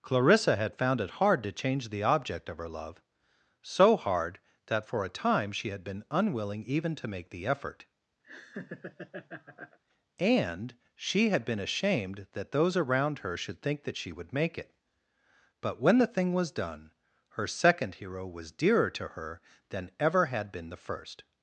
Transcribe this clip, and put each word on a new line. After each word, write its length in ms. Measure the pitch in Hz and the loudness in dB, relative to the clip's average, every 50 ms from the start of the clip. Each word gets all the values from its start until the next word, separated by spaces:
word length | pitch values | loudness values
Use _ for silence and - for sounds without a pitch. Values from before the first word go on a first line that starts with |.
Clarissa 540 | - - 131 127 123 147 202 220 - 160 120 | -2 2 2 6 8 8 8 8 6 2 2
had 220 | 98 110 104 - | 2 0 -4 -2
found 220 | - 131 127 131 120 | 0 0 2 2 0
it 220 | 101 82 - - | -2 -6 0 2
hard 220 | 190 208 190 131 104 | 4 4 4 2 0
to 80 | 101 | -6
change 380 | - - - 131 131 139 120 107 | -6 -2 -2 -2 -2 -2 -4 -6
the 140 | 104 101 101 | -4 0 2
object 460 | 117 143 156 131 - 92 85 _ - | 2 2 2 0 -4 -8 -6 _ -10
of 80 | 87 | -10
her 120 | 78 82 82 | -8 -10 -10
love, 320 | 80 78 80 80 82 - _ _ _ _ _ _ _ _ _ _ _ _ | -8 -10 -10 -10 -12 -16 _ _ _ _ _ _ _ _ _ _ _ _
so 340 | _ - - - 185 220 226 | _ -6 6 8 8 8 8
hard, 440 | 156 - 101 92 87 82 85 95 - _ _ _ _ _ | 4 2 0 2 2 0 -2 -6 -12 _ _ _ _ _
that 200 | - 117 110 107 | -2 -2 -2 -2
for 200 | - - 110 95 | -2 -4 -4 -4
a 60 | 90 | -4
time 420 | - - - 233 226 151 107 101 | -6 -2 0 0 2 2 0 -2
she 180 | 101 - - 110 | -6 -6 -6 -6
had 140 | 98 98 85 | -8 -6 -8
been 220 | 98 95 104 107 _ | -8 -10 -10 -8 _
unwilling 520 | 143 165 214 214 143 110 107 101 104 107 107 | 0 0 0 0 0 -2 -4 -4 -6 -6 -6
even 320 | 110 135 160 156 165 160 | -2 -4 -2 -2 -2 -6
to 120 | - - | -4 -6
make 240 | 113 98 90 85 _ | -6 -6 -8 -8 _
the 160 | - 87 87 | -10 -6 -2
effort; 380 | 113 139 - - 76 - _ - _ _ _ _ _ _ _ _ - - - - - - 208 - - 170 - - 170 _ - 175 _ - - - _ - - _ - - - - - _ _ _ _ _ _ _ _ _ - | -2 -2 -2 -4 -10 -10 _ -20 _ _ _ _ _ _ _ _ -20 -20 -20 -20 -14 -14 -14 -12 -12 -14 -14 -14 -18 _ -16 -18 _ -14 -16 -14 _ -18 -18 _ -20 -18 -18 -20 -20 _ _ _ _ _ _ _ _ _ 0
and 560 | 165 214 254 220 120 90 85 87 110 127 - _ _ _ _ | 2 2 4 4 2 0 -4 -6 -8 -10 -12 _ _ _ _
she 340 | - - - - 190 226 220 | -10 -8 0 2 2 4 4
had 160 | 185 139 113 | 2 2 0
been 140 | - 113 104 | 0 -2 -2
ashamed 680 | 95 - - - - 202 190 127 98 90 98 101 95 _ | -2 -4 -4 0 0 2 0 0 -2 -4 -8 -10 -12 _
that 180 | _ 104 95 - | _ -10 -8 -2
those 280 | - 139 165 185 175 185 | 2 2 2 4 2 0
around 400 | 156 123 127 131 143 151 147 - | 0 2 2 2 2 0 -2 -4
her 180 | - 95 87 | -4 -4 -4
should 240 | 87 - - 90 _ | -4 -6 -8 -10 _
think 220 | - 143 147 143 | -4 -4 -4 -2
that 140 | _ 127 - | _ -8 -8
she 140 | - - 95 | -6 -8 -8
would 220 | 80 85 85 85 | -10 -10 -10 -4
make 240 | 123 135 160 165 - | -2 -2 -2 -2 -2
it; 180 | - 80 _ _ _ _ _ _ _ _ _ _ _ _ _ _ _ _ _ _ _ | -8 -12 _ _ _ _ _ _ _ _ _ _ _ _ _ _ _ _ _ _ _
but 180 | - 110 90 95 | -4 -4 -4 2
when 160 | 120 160 220 | 4 6 6
the 100 | 254 240 | 6 4
thing 260 | 226 - 190 180 180 175 | 4 2 0 0 2 2
was 200 | 180 180 156 _ | 0 0 0 _
done, 400 | - 95 82 78 76 78 80 _ _ _ _ _ _ _ _ | -4 -4 -4 -6 -10 -14 -20 _ _ _ _ _ _ _ _
her 160 | - - 107 | -6 -6 -4
second 480 | 95 - - - 170 170 - 127 101 95 | -4 -2 4 4 4 4 4 -4 -6 -6
hero 300 | - 104 92 92 92 95 | -10 -10 -10 -8 -8 -8
was 280 | 95 85 85 82 80 - | -8 -10 -10 -12 -12 -6
dearer 360 | - 151 190 233 202 123 92 | 0 2 4 4 4 2 2
to 200 | - - 92 80 | -2 -6 -8 -8
her 320 | - 87 80 78 82 82 _ - - _ _ | -8 -8 -8 -8 -10 -12 _ -20 -20 _ _
than 240 | _ - 98 92 90 _ - | _ -8 -8 -8 -8 _ 0
ever 280 | 143 165 170 185 175 | 0 2 2 2 0
had 220 | 135 123 107 104 101 95 | 0 -2 -6 -6 -6 -8
been 160 | 87 82 82 | -10 -10 -10
the 80 | 87 | -12
first. 480 | - - - 90 80 80 - - - - _ _ _ | -12 -8 -8 -8 -8 -8 -16 -18 -18 -20 _ _ _